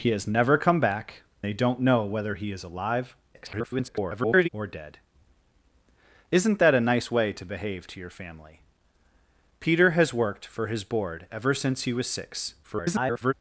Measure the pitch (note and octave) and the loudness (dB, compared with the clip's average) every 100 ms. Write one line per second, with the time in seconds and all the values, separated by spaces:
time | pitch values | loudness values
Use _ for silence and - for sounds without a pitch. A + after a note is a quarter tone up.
0 | A#2+ G#2 G#2+ A2 A#2+ D3 - F3 A#2 G#2 | 2 0 0 2 4 4 4 4 2 0
1 | - - _ _ G2+ G2+ B2 B2+ B2+ B2 | -8 -20 _ _ -8 0 0 2 4 4
2 | G2+ G#2+ G#2 F2+ G#2 F#2+ F2+ F2 G2+ A#2+ | 2 -4 -4 -6 -6 -8 -10 -6 -2 -2
3 | B2+ - _ - - G#2 A#2 C3 B2+ - | -4 -16 _ -20 -10 -8 -4 -4 -4 -4
4 | F#2 G2+ B2+ F#3 E3+ G#2+ G2+ E2 D2+ - | -6 -2 2 2 2 -4 -8 -8 -14 -18
5 | _ _ _ _ _ _ _ _ _ _ | _ _ _ _ _ _ _ _ _ _
6 | _ _ _ F3+ A3 G3+ E3 C3 A#2 A#2+ | _ _ _ 2 2 6 6 6 4 2
7 | - A#2+ G#2+ F#2+ F2+ F#2+ G#2 F#2 - G2 | 2 0 0 -2 -10 -8 -6 -8 -10 -14
8 | F2+ - F2+ D#2+ D#2 D#2 _ _ _ _ | -14 -14 -16 -16 -20 -20 _ _ _ _
9 | _ _ _ _ _ _ - E3 F3+ E3 | _ _ _ _ _ _ 0 4 6 6
10 | D#3 A#2 A2 G2 - - G#2+ A2 G2 A#2 | 2 2 0 -2 -12 -6 -4 -4 -2 -2
11 | F#2+ D#2+ - A2 B2+ C#3 C3+ C3 - A#2+ | -2 -6 -12 -4 -2 0 0 -2 -4 -4
12 | - - F2 - - - _ - F2 G#2 | -4 -8 -10 -10 -12 -14 _ -4 -2 -2
13 | C3 A#2+ B2+ - | -2 0 0 0